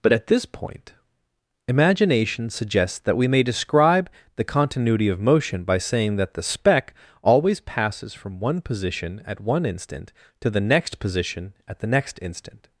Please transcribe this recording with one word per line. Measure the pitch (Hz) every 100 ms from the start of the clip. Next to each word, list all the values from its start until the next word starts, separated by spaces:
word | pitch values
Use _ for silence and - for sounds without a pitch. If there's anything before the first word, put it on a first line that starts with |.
But | 107
at | 110 -
this | 247
point | - - - - - _ _ _ _ _ _ _ -
imagination | 127 160 196 202 120 110 - 113
suggests | - 110 101 92 -
that | -
we | 123 127
may | 135
describe | 123 113 - 151 156 180 185 _ _
the | -
continuity | 113 143 147 131 117 110 104
of | 92
motion | 110 156 - 92
by | 90 95
saying | - 120 107 101
that | 95
the | -
speck | - - 202 151 - _ - _
always | - 127 180 208
passes | - - 107 - 107
from | - 101 92
one | 113 175
position | - 107 92 - 85 101
at | - 104
one | 104 151
instant | 147 90 - - - _ _ _
to | 120
the | 104
next | 101 151 - -
position | 104 90 87 85 95 _ -
at | 85
the | 110
next | 135 - -
instant. | 92 - - - _ _